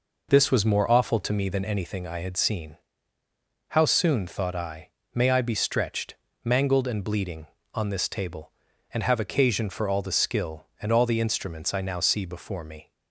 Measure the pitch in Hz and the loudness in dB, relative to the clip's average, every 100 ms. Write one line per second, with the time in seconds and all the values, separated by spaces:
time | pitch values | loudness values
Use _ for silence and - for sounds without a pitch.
0 | _ _ _ 139 - 120 107 104 101 120 | _ _ _ 6 6 2 4 2 4 4
1 | - 110 - 104 98 98 95 101 87 95 | 4 -2 0 0 0 -2 -2 -2 -2 -6
2 | 87 85 92 92 - 98 78 78 _ _ | -6 -6 -4 -2 -2 -2 -6 -16 _ _
3 | _ _ _ _ _ _ _ 160 160 - | _ _ _ _ _ _ _ 2 4 4
4 | 170 127 90 - 90 87 85 80 - _ | 2 2 -2 -2 -2 -2 -6 -8 -16 _
5 | _ 120 127 127 120 110 - 117 82 - | _ 0 2 2 0 -2 -2 -2 -2 -6
6 | - - _ _ 117 127 139 135 123 107 | -10 -14 _ _ 0 2 4 2 2 -2
7 | 98 104 92 80 80 _ _ - 104 98 | -2 -2 -2 -6 -12 _ _ -4 -2 -2
8 | - - 92 80 76 _ _ _ _ 117 | -4 -4 -6 -8 -12 _ _ _ _ -4
9 | 98 117 107 - 131 110 104 - 101 98 | 0 0 0 2 2 2 -4 -2 -2 0
10 | 95 - - 110 85 78 _ _ 107 117 | -2 -2 -2 -2 -4 -8 _ _ 0 2
11 | 120 113 113 - 92 80 80 98 95 90 | 4 2 0 -2 -6 -6 -4 -4 -2 -2
12 | - 107 90 87 - 95 78 78 - _ | -2 -2 -4 -8 -6 -6 -6 -14 -18 _
13 | _ | _